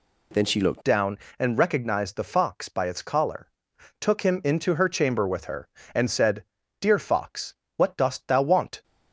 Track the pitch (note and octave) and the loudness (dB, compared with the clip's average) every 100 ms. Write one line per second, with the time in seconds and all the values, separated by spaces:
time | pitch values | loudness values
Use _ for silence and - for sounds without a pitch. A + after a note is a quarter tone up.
0 | _ _ _ G#2 G#2 G#2+ F#2 - - G#2+ | _ _ _ -2 0 2 0 0 0 2
1 | G2 G2+ - - C3 A#2 F3 D3 A#2 G2+ | 0 -6 -16 -4 -2 2 2 0 -2 -2
2 | G2+ - G#2 F3+ D3+ - - - F2+ F2 | -4 -6 -2 0 0 -6 -8 -4 -4 -6
3 | - D3+ C3+ D#2+ - _ _ _ - _ | -4 -2 -2 -6 -16 _ _ _ -20 _
4 | - G#3+ F#3+ F3+ C#3+ D#3 F3+ D#3 F#3 - | -2 0 0 0 0 0 0 0 0 2
5 | C#3 A2+ G2 F2+ - D2 - - - B2 | 0 2 -2 -4 -6 -10 -12 -20 -6 -2
6 | A#2+ - A2+ G#2 - _ _ _ G3+ G3 | -2 2 2 0 -10 _ _ _ 2 2
7 | - G#2 - - - _ _ - F#3 - | 2 -2 -2 -14 -14 _ _ 0 0 2
8 | C3 - - C3 C#3 F3+ - - _ _ | -2 -2 0 0 4 0 0 -14 _ _
9 | _ | _